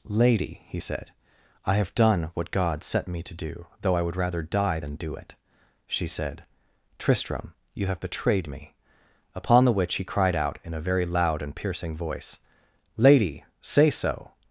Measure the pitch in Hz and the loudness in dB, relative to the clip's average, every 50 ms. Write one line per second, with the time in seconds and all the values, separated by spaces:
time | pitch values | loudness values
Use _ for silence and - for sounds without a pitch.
0 | _ - 101 110 120 123 120 98 80 - 80 - _ _ - 87 - - 76 - | _ -2 2 4 4 4 4 2 -2 -6 -8 -16 _ _ -8 -6 -4 -4 -6 -6
1 | - - _ _ _ _ _ _ _ _ _ _ _ 95 95 104 101 - _ - | -8 -12 _ _ _ _ _ _ _ _ _ _ _ 0 2 2 0 0 _ 4
2 | 113 110 104 87 82 80 _ 85 82 - - 98 92 85 78 76 - - - 101 | 4 4 4 2 0 -2 _ -6 -6 -2 -2 0 0 0 -2 -4 -4 -2 -2 -2
3 | - 92 87 85 82 - 80 80 82 78 78 80 85 - _ _ - 98 90 87 | -2 -2 -6 -6 -8 -8 -10 -8 -8 -8 -8 -10 -14 -18 _ _ 0 2 2 2
4 | 87 85 82 92 90 90 85 85 82 - - 101 101 98 82 82 82 73 73 - | 0 0 -2 -2 -2 -2 -2 -4 -4 -2 0 0 0 0 0 -2 -4 -6 -8 -6
5 | 82 80 69 - - - - _ _ _ _ _ _ _ _ _ _ _ - - | -6 -6 -6 -8 -12 -16 -20 _ _ _ _ _ _ _ _ _ _ _ -4 -4
6 | 90 80 - - 78 71 69 73 - _ _ _ _ _ _ _ _ _ _ - | -2 -2 -2 -2 -4 -4 -6 -10 -16 _ _ _ _ _ _ _ _ _ _ -2
7 | - - 127 - - - - - - 82 - _ _ _ _ - 98 92 92 - | 2 2 2 2 0 -4 -6 -6 -8 -12 -18 _ _ _ _ -4 -2 -2 -2 -4
8 | - 92 - - - 127 107 98 85 82 69 69 78 - _ _ _ _ _ _ | -6 -6 -6 -2 0 2 2 2 -2 -4 -10 -12 -14 -18 _ _ _ _ _ _
9 | _ _ _ _ _ _ _ 95 - - 120 123 123 127 110 98 90 - - - | _ _ _ _ _ _ _ -10 2 6 6 6 8 6 4 2 0 0 -2 -6
10 | 92 - - 104 95 92 85 80 73 71 73 - _ 87 82 80 80 90 92 92 | -6 -4 0 0 2 2 2 0 -2 -2 -4 -8 _ -6 -6 -4 -2 -2 0 0
11 | 90 85 87 87 87 82 78 78 78 73 71 - - 101 85 - - 82 80 78 | 0 0 0 0 2 2 0 -2 -4 -8 -8 -6 -6 -6 -4 -4 -6 -6 -6 -6
12 | 85 80 69 73 - - - - _ _ _ _ _ _ _ _ _ _ _ - | -4 -6 -6 -6 -8 -10 -12 -12 _ _ _ _ _ _ _ _ _ _ _ 4
13 | 113 135 147 131 107 80 - - - _ _ _ - - - 143 156 160 - - | 6 8 8 6 4 0 -4 -10 -18 _ _ _ -6 2 4 4 4 4 4 0
14 | - 76 62 - - - _ _ _ _ | 0 -2 -4 -4 -10 -20 _ _ _ _